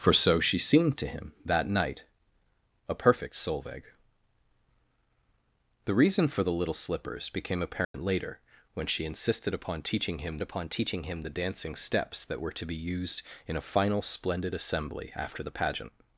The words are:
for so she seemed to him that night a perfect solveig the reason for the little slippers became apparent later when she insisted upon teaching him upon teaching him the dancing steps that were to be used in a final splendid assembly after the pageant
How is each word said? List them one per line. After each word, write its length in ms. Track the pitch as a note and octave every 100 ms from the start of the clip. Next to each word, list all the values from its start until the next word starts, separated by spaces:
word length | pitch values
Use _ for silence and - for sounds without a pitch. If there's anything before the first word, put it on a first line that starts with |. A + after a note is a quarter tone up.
for 120 | -
so 260 | G2+ - E2
she 180 | - F2+
seemed 400 | - D3+ E3 C#3
to 100 | -
him 260 | - D#2 -
that 240 | F2 E2+ F2
night 360 | G2 F2 - - _ _ _ _ _ _ _ -
a 60 |
perfect 400 | E2 B2 B2 -
solveig 480 | - - D2+ C#2 C2+ - _ _ _ _ _ _ _ _ _ _ _ _ _ _ _ _ _ _ _
the 80 | -
reason 340 | G2+ F3 C#3 D#3
for 160 | -
the 80 | F2+
little 220 | E2+ E2+
slippers 560 | D#2 - E2+ - A1+ -
became 320 | - - F2+
apparent 420 | E2+ - F2+ -
later 360 | F2+ F#2 D#2+ - _ - _
when 140 | - F2
she 180 | -
insisted 480 | D#2 - - - -
upon 300 | F2 - E2
teaching 340 | - A2 - D#2+
him 220 | E2 D#2
upon 280 | - F#2 E2
teaching 320 | - A2 F#2
him 200 | D#2+ E2+
the 80 | D#2+
dancing 440 | C#2+ F2+ - E2 D#2
steps 500 | - G#2 - - -
that 160 | B1
were 100 | D#2+
to 140 | - E2
be 100 | D#2+
used 460 | E2 F2+ F2+ - - - -
in 80 | D#2+
a 60 |
final 400 | - G2+ G2+ G#2
splendid 520 | - - F#2 F2+ F2+
assembly 600 | F2 - D#2+ D2+ - - -
after 260 | D2 -
the 140 | D2 -
pageant 380 | E2 D2 A1 _ _